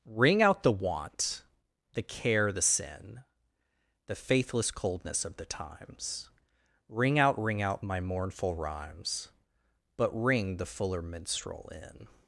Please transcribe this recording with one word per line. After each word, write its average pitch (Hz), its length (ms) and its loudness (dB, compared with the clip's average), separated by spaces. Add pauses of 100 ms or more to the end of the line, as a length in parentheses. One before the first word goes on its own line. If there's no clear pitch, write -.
Ring 131 360 6
out 202 220 6
the 135 80 8
want, 90 720 -2 (500)
the 117 80 -2
care 107 500 2
the 98 100 -4
sin, 92 600 0 (880)
The 101 80 -4
faithless 127 560 2
coldness - 520 -4
of 82 140 -8
the 82 80 -10
times; - 800 -10 (640)
Ring 131 300 2
out, 139 200 6
ring 107 220 0
out 98 240 0
my 95 160 -2
mournful 92 560 -2
rhymes, 78 760 -6 (680)
But 117 160 2
ring 113 440 2
the 90 100 -4
fuller 92 360 -4
minstrel 85 720 -8
in. - 340 -16 (200)